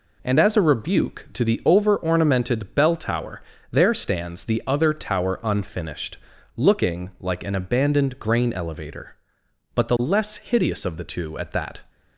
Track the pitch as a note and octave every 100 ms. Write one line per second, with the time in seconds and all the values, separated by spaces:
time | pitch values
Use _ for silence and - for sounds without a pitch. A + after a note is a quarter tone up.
0 | _ _ C3 C3+ G3 G#3+ E3 A#2 B2+ F#3+
1 | - - - - A#2 A2+ D3 F#3+ G#3 G#3
2 | D#3+ E3 D#3 B2+ A#2+ A2+ G#2+ - D#3 E3
3 | - E2 D2+ - - - - A#2+ F#3+ A3+
4 | - F2 E2+ F2 - A2 - C#3+ D#3+ D3+
5 | - F#2+ F#2 F#2 A2 G2+ G2 F#2 D#2+ D2
6 | - - - - _ - D3 G#3 G2 E2+
7 | F2+ - F#2 F2+ F2 G2 F#2 B2 C#3+ C#3+
8 | C#3 B2+ A2 A#2 B2 F#2 E2+ D#2 D#2 -
9 | - - _ _ _ _ _ - A#2 A#2+
10 | B2+ G3+ G#3 - - A#3+ F#3+ E2+ F#2 E2
11 | E2 - D#2+ D2 E2+ F#2 D2+ - - _
12 | _